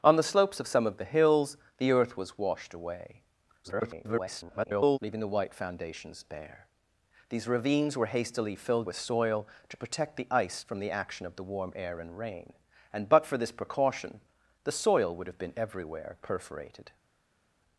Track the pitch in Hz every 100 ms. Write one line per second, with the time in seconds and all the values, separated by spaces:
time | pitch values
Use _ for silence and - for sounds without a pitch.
0 | 151 160 156 202 196 - 156 123 113 92
1 | 95 156 156 151 143 - _ _ 131 127
2 | 120 - 92 - 98 82 - 87 85 87
3 | 85 - _ _ _ _ - 101 110 80
4 | 104 113 - - 87 - 110 101 143 139
5 | 107 110 107 101 95 - 92 87 82 -
6 | 82 80 - 78 78 - - _ _ _
7 | _ _ _ 117 110 123 127 147 147 139
8 | 110 120 117 - 107 95 - 117 107 -
9 | - 117 113 107 104 - _ - 120 -
10 | 151 - 123 127 95 - - 101 101 101
11 | 95 - 90 - 92 98 92 - 90 85
12 | 85 87 113 92 - - _ _ _ 104
13 | 104 156 156 131 117 - - - 139 -
14 | - - _ _ _ _ - - 220 180
15 | 92 85 90 - 92 - 110 95 80 80
16 | 76 - - 92 - 73 71 - - _
17 | _ _ _ _ _ _ _